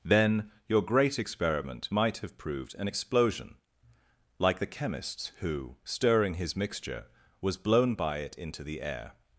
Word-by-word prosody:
Then, 105 Hz, 0 st, +5 dB, 0.2 s
your 110 Hz, -1 st, +5 dB
great 135 Hz, +5 st, +4 dB
experiment 75 Hz, -, -2 dB
might 105 Hz, +2 st, +2 dB
have -, -, -10 dB
proved 70 Hz, -4 st, -7 dB
an 100 Hz, -, -4 dB
explosion; 105 Hz, +2 st, +1 dB, 0.8 s
like -, -, +4 dB
the -, -, -2 dB
chemist's -, -, -5 dB
who, 70 Hz, -5 st, -5 dB
stirring 110 Hz, -6 st, +4 dB
his 85 Hz, -2 st, -3 dB
mixture, 100 Hz, +1 st, -5 dB, 0.3 s
was 95 Hz, -1 st, -1 dB
blown 115 Hz, +3 st, +4 dB
by 75 Hz, -6 st, -1 dB
it 75 Hz, -1 st, -8 dB
into 75 Hz, -, -9 dB
the 75 Hz, +1 st, -7 dB
air. -, -, -6 dB
100 Hz, 145 wpm, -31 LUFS, 75-110 Hz, 0.8 s, Then